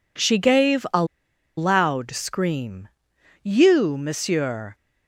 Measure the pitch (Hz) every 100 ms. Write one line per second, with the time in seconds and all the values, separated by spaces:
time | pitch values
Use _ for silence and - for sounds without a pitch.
0 | _ - - 220 254 262 277 277 - 175
1 | 165 _ _ _ _ - 170 190 170 135
2 | 123 139 - - 180 147 120 95 104 _
3 | _ _ _ _ 202 208 370 339 180 139
4 | 143 156 - 165 135 113 104 98 _ _